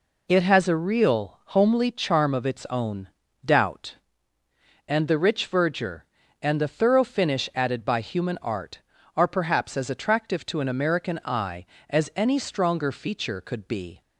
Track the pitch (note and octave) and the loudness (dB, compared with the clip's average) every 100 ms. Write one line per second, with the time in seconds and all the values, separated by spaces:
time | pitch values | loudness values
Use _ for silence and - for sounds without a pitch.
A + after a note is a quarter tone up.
0 | _ _ - F#3 F3+ F#3+ F3+ D#3+ F3 A#3 | _ _ 2 2 6 4 4 -2 0 2
1 | G3 A2+ G2+ _ _ G3 G#3 A#3 A#3+ - | 2 2 -2 _ _ 2 4 2 -2 -4
2 | - E3 D3 C3 B2+ B2+ - B2 A2+ G2+ | 0 2 2 0 -4 -6 -6 -4 -4 -6
3 | F#2+ _ _ _ C3 C#3+ G2 - - - | -10 _ _ _ 2 4 4 -4 -18 -20
4 | _ _ _ _ _ _ _ _ - D3 | _ _ _ _ _ _ _ _ -2 0
5 | D#3 D#3 F#3 G#3+ - F#3 E3+ - G#2 D#2+ | 2 2 2 0 -2 0 0 -2 -8 -8
6 | _ _ _ _ D3 D3+ D3 _ A3+ C4 | _ _ _ _ -2 0 -2 _ 4 4
7 | B3 - E3+ C3+ - - B2+ B2 G#2 A#2+ | 2 0 0 0 -4 -2 -2 -2 -2 -2
8 | A2 F3 F3 F3+ A2+ G#2 F2 - _ _ | -2 -4 -2 -4 -6 -6 -8 -18 _ _
9 | _ - E3+ F#3+ E3 D3 - C#3 C3 B2+ | _ 0 2 0 0 -2 0 -6 -4 -4
10 | - A3+ - F3 - D#3+ C3+ B2+ D3 E3+ | 0 -2 0 -6 -4 -4 -2 -2 -2 -2
11 | - E3 - A#2+ G2 F2 - - _ D3+ | -4 -8 -4 -4 -4 -8 -16 -20 _ -2
12 | D#3 - A3+ C#4 - - F3 E3+ C#3+ - | -2 -2 0 0 -4 -2 0 0 -4 -4
13 | - G#3+ - G2 - A#2 G2 G#2+ F2+ F#2 | -8 -6 -6 -8 -8 -10 -6 -6 -6 -14
14 | _ | _